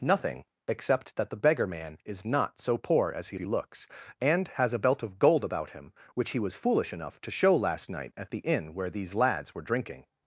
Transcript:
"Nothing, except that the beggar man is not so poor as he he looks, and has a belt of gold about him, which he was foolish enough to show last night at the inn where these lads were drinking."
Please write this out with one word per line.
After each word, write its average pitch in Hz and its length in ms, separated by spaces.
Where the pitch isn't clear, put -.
"Nothing, 101 420
except - 500
that 107 120
the 107 80
beggar 123 300
man 80 380
is 101 200
not 120 340
so 120 160
poor 113 360
as 87 160
he 98 100
he 87 100
looks, 98 420
and 170 260
has 123 240
a 120 60
belt 127 240
of 98 160
gold 147 260
about 85 280
him, 71 200
which 185 160
he 127 100
was 98 160
foolish 233 380
enough 78 260
to - 100
show 190 240
last 92 360
night 71 260
at 98 140
the 113 100
inn 87 340
where 92 160
these 92 240
lads 104 400
were 82 80
drinking." 123 440